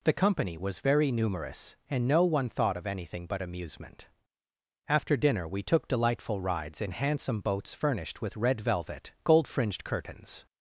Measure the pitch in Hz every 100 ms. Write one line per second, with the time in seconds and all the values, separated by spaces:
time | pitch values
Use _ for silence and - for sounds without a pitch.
0 | - - 202 185 101 82 98 92 135 147
1 | 147 120 110 92 71 - - - _ 131
2 | 120 156 180 151 127 - 110 90 92 98
3 | 85 87 87 95 90 87 85 - 55 -
4 | - _ _ _ _ _ _ _ - 147
5 | - 135 143 104 82 98 - 165 - 120
6 | 117 120 - 101 92 85 78 76 98 95
7 | 139 147 - 110 107 98 - - 151 113
8 | 82 - 104 107 120 120 110 95 85 80
9 | - _ - 160 147 - 110 - - 92
10 | - 76 - - - _